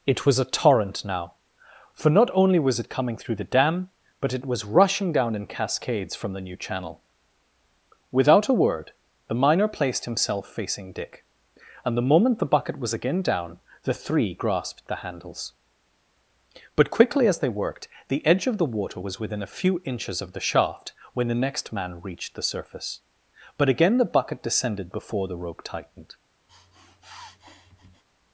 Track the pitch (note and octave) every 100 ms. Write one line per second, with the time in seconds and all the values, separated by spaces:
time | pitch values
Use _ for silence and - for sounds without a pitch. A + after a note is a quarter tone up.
0 | - B2+ C#3+ A#2+ B2+ - D#3 B2+ G2+ -
1 | G2+ F#2 E2+ _ _ _ - - - -
2 | D#3 D#3+ A#3+ F#3+ F#3+ F3+ C3+ A2+ A2 -
3 | B2+ A2 - G#2 G2+ B2+ D3+ F3 F#3 _
4 | _ _ C3+ B2+ C3+ A#2+ G2+ B2 F#3+ -
5 | F#3+ C#3+ A#2 G#2+ G2+ - G#2+ - - A2+
6 | F2+ - G#2 F#2+ F#2 F2+ - F#2+ F2+ E2
7 | _ _ _ _ _ _ _ _ _ _
8 | _ B2+ B2+ F3+ G#3 A#3 A#2+ D#2+ - _
9 | _ _ - A#2+ C#3 E3+ G#3+ - C3+ -
10 | - A2 - G2+ - - G2 - F#2+ F#2
11 | - - _ _ _ _ - - B2 A#2
12 | B2 D#3+ A#3+ A#3 C#3+ D3 - D3 A#2+ A2+
13 | B2 F3 F3+ F#2+ F2 F2 _ - - B2
14 | - D#3 G#2 F2 A2+ F#2 - - - F#2
15 | F#2 F2 F2 E2+ - _ _ _ _ _
16 | _ _ _ _ _ - - - D3 -
17 | B3 - A2+ - C3+ G#2 F2+ - - -
18 | _ C#3 D3 F#3 C4+ G#3+ D3+ A2 F#2+ G2+
19 | F#2+ - G#2+ G#2 G2+ - F3+ F#3+ - A#2+
20 | - F#2 F2+ F#2 - C#3 F2+ - - _
21 | - B2 A#2+ A#2 C3 C3+ - G#2 F2+ F2
22 | F#2 E2+ - - - F2+ - - - -
23 | _ _ _ _ - - C#3 B2+ E3+ B3
24 | F#3+ - - - A#2 - A#2+ G2 F2+ G#2
25 | - G#2 F#2+ F2 F2 E2 - E2+ D#2+ -
26 | E2 - _ _ _ - _ _ - _
27 | - - A#5+ _ - - _ - - _
28 | _ _ _